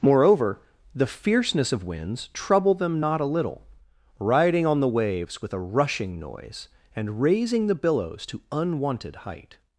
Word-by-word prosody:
Moreover 140 +9 +5 0.3
the - - +1
fierceness 210 - +1
of 120 -8 -2
winds 90 +7 -8
trouble 195 0 +3
them 175 -4 -2
not 155 +1 0
a 145 - -1
little, 160 +3 -3 0.5
riding 170 0 +3
on 150 -2 +3
the 135 - +2
waves 105 -8 -2
with - - -10
a 95 - -4
rushing 100 - -1
noise, 75 -4 -13 0.3
and 110 +1 -6
raising 220 - +2
the 200 - +2
billows 155 - -2
to - - -11
unwonted 145 -6 -3
height. - - -14
145 Hz, 155 wpm, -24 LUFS, 110-175 Hz, 0.5 s, Moreover